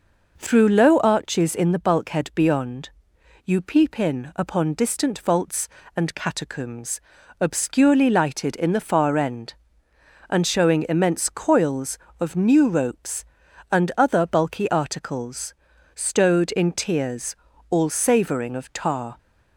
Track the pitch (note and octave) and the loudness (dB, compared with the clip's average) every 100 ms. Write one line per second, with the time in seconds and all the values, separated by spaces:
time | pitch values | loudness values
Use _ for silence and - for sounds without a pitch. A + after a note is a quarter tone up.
0 | _ _ _ _ - A#3 G#3+ G3+ C4 E4 | _ _ _ _ 2 4 6 6 6 6
1 | A3 G#3+ - - E3 - F3 F#3 F#3 E3 | 2 0 -2 -2 0 0 0 0 0 0
2 | - D#3+ C#3+ - D#3+ C#3+ B2 B2 C#3 _ | 0 -6 -4 0 0 0 -4 -12 -16 _
3 | _ _ _ _ - F#3 - D4+ D#4 - | _ _ _ _ -4 -4 0 2 2 0
4 | F#3 C3 B2+ - F3+ F#3 D#3 D3+ A#3 - | -2 -2 -8 -8 -4 -2 -2 0 -4 -2
5 | C#4+ G3 - A3+ - - - - - - | -4 -2 0 0 0 -8 -8 -14 -10 -4
6 | E3 - - - - - B2 A#2 A2+ - | -4 -4 -8 -8 -12 -10 -10 -10 -10 -12
7 | _ _ - - E3+ - - - C#4 C#4 | _ _ -20 -4 -2 -2 -4 2 4 4
8 | C4+ G3+ D#3 - C#3+ - E3 G#3 - E3 | 4 2 0 -2 -8 -2 -2 -2 0 0
9 | D3 D3 C#3 A#2+ A2+ - _ _ _ _ | 2 0 -2 -6 -16 -20 _ _ _ _
10 | _ _ - F#3 F3 G3+ E3+ D#3+ - D#3+ | _ _ -4 0 0 2 4 2 0 0
11 | F3+ E3 - - - D4 D#3 C3+ C3+ - | 0 0 -6 -4 2 2 2 -2 -8 -12
12 | _ _ E3+ F3 G#3 D4 C4+ E3 B2+ - | _ _ -4 0 4 4 4 2 -2 -6
13 | - - - _ _ - - F#3 F3 - | -12 -12 -14 _ _ -20 -2 0 2 2
14 | - E3+ F3 E3 D#3+ - G3+ D#3+ C#3+ C#3 | 2 2 2 0 0 -4 -2 -2 -2 -8
15 | - C3+ A#2+ B2+ - _ _ _ _ - | -8 -8 -8 -12 -14 _ _ _ _ -10
16 | - - F#3 F3 E3+ - F3 - - D#3+ | -4 2 4 4 2 0 0 -2 -4 -2
17 | C3 B2 - - _ _ _ E3+ D#3 - | -2 -6 -10 -14 _ _ _ 0 0 0
18 | - A#3 F#3 C3+ A#2+ B2+ - - E3+ C3+ | 2 2 2 -4 -4 -8 -10 -6 -4 -4
19 | A#2+ - _ _ _ | -8 -14 _ _ _